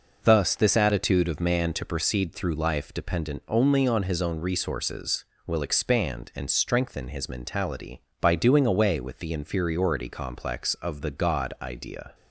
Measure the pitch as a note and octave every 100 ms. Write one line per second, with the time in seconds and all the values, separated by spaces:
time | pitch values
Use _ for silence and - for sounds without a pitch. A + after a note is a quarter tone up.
0 | _ _ - A2 F#2 - G#2 A2+ G#2+ G#2
1 | - F#2 E2+ D#2 F2 F2 E2+ D#2+ - E2
2 | - G#2 F2+ - F2+ D#2 D#2+ D2+ - -
3 | - F2 D#2 C#2+ - A2+ C#3 C#3 C3 A2+
4 | F#2 F2 E2+ D#2+ F2+ F#2 - C2 - G#1
5 | - - - _ - E2 C#2+ - - B2
6 | D#2+ A#1 - - - - - A#2+ C3 -
7 | B1+ C#2 - B1+ B1+ G2 F2+ C2+ - B1+
8 | _ _ F2 E2 - D3 B2+ F#2+ G#2+ D2+
9 | B1+ - D#2+ D#2+ D2 F#2+ E2+ E2 F2+ C#2
10 | B1+ - C2+ A#1+ C2 B1 - - E2+ D2
11 | D2+ C#2 F2 D2+ B1+ - C2 A#1+ A1+ G1+
12 | G1+ - _